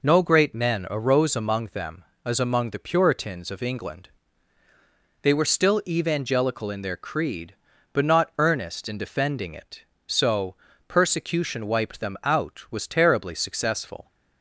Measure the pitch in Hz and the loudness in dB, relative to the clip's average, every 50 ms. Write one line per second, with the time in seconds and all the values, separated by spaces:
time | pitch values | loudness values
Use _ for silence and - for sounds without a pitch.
0 | - 139 160 185 175 - 165 156 151 139 - 117 120 120 113 101 90 - 101 110 | 4 6 4 4 6 6 6 6 4 4 0 -2 0 0 0 -2 -4 -6 -6 -2
1 | 110 127 135 147 160 151 - 120 110 107 110 113 113 104 _ 98 87 80 80 90 | 2 4 4 4 4 2 0 -2 0 0 -2 -2 -2 -6 _ -8 -8 -8 -10 -12
2 | _ _ _ _ _ 120 120 120 127 120 123 123 120 113 98 101 _ - - 175 | _ _ _ _ _ -4 -2 0 0 0 0 0 -2 -2 -8 -10 _ -2 2 4
3 | 190 170 127 - - 107 92 87 87 - 98 92 123 123 131 123 - 82 76 92 | 4 4 2 0 -4 -8 -8 -10 -10 -10 -8 -6 -4 -6 -4 -6 -8 -8 -10 -10
4 | 95 - _ _ _ _ _ _ _ _ _ _ _ _ _ _ _ _ _ _ | -18 -20 _ _ _ _ _ _ _ _ _ _ _ _ _ _ _ _ _ _
5 | _ _ _ _ - 139 143 147 156 - - - 185 196 214 208 - 180 165 170 | _ _ _ _ 2 2 2 4 2 0 0 2 2 2 2 2 -2 -2 -2 -2
6 | 160 165 151 143 135 123 135 127 127 131 - - 110 101 101 98 98 95 90 - | 0 0 -2 -2 -2 0 0 0 0 0 -2 -4 -6 -6 -6 -6 -6 -6 -6 -6
7 | - - - 151 165 147 101 95 104 - _ _ _ _ _ _ _ _ _ 139 | -10 -6 -4 -4 -4 -4 -6 -8 -10 -14 _ _ _ _ _ _ _ _ _ -2
8 | 143 151 165 165 160 - _ - 151 165 165 131 92 85 - - - 113 107 98 | 2 4 4 4 2 0 _ 0 2 2 2 0 -4 -8 -10 -10 -10 -8 -6 -6
9 | 95 - - 139 135 147 143 127 98 82 76 73 - _ - - _ _ _ _ | -8 -4 -2 -2 0 0 -2 -4 -6 -8 -8 -14 -16 _ -20 -20 _ _ _ _
10 | _ - - - 143 123 110 104 98 92 - _ _ _ _ _ _ _ - 180 | _ -4 -2 0 2 2 2 0 -2 -4 -8 _ _ _ _ _ _ _ 2 4
11 | 180 - - 160 - - - 170 170 - - 120 107 104 113 113 113 - - - | 4 4 0 -4 -2 -2 -2 -2 -2 -2 -4 -6 -2 0 0 0 0 -2 -6 -8
12 | 110 101 98 - - 139 156 151 92 80 _ - - _ - 107 - - - 160 | -8 -8 -8 -4 -2 0 0 0 0 -4 _ -18 -16 _ -8 -8 -8 -2 2 4
13 | 165 170 135 104 - 92 80 - - 95 - - - 113 110 - - - - - | 4 4 4 2 -2 -6 -6 -6 -6 -6 -4 -4 -2 -2 -2 -2 -6 -10 -14 -14
14 | - _ _ _ _ _ _ _ | -14 _ _ _ _ _ _ _